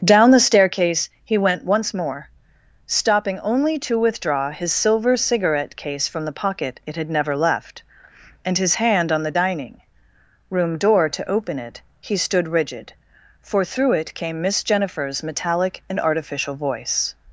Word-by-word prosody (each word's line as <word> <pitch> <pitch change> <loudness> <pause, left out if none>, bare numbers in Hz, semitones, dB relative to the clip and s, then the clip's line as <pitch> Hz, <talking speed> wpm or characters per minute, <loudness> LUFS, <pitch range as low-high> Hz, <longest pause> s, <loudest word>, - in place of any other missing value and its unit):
Down 210 +6 +8
the 260 - +9
staircase 185 -7 +4
he 220 - 0
went 190 -3 +1
once 210 +3 0
more, 155 -7 -5 0.6
stopping 210 -3 +1
only 280 +8 0
to 230 -4 0
withdraw 150 -12 0
his 165 +2 -3
silver 225 +3 +3
cigarette 185 - 0
case 140 -1 -3
from 160 -2 -6
the 155 - -5
pocket 195 -6 -4
it 150 - -8
had 160 -1 -5
never 150 -3 -1
left, 165 +2 -1 0.6
and 185 0 0
his 185 -2 +3
hand 205 -8 +2
on 155 0 +1
the 155 +1 -3
dining, 175 -8 -2 0.7
room 175 -3 -1
door 195 -3 +4
to - - -7
open 200 -8 -2
it, 120 -1 -12 0.2
he 210 - -4
stood 180 -2 +1
rigid, 160 -3 -3 0.5
for 195 -2 -1
through 260 +8 0
it 160 - -2
came 165 -1 -6
Miss 190 +3 0
Jennifer's 170 -10 -1
metallic 170 +4 -2
and 190 - -3
artificial 145 -3 -2
voice. 135 -4 -2
180 Hz, 160 wpm, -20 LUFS, 155-210 Hz, 0.7 s, the